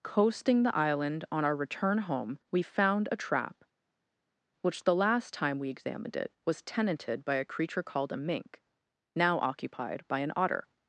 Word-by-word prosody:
Coasting 230 +3 +4
the 245 - +3
island 150 +1 +1
on 155 -1 +1
our 145 +1 +3
return 195 +8 0
home 140 -8 -3
we 180 0 +2
found 200 +3 +3
a - - +2
trap, - - -2 1.0
which 180 -2 -1
the 185 - +5
last 220 +6 +3
time 145 -2 0
we 135 -1 -4
examined 225 - -7
it - - -3
was 165 -1 0
tenanted 165 - -2
by 140 -1 +2
a 135 - 0
creature 165 +5 -2
called 140 -5 -3
a - - -3
mink, 165 +5 -5 0.5
now 175 0 +5
occupied 130 - -4
by - - 0
an 140 +2 -1
otter. 185 0 +1
165 Hz, 170 wpm, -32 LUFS, 145-200 Hz, 1.0 s, the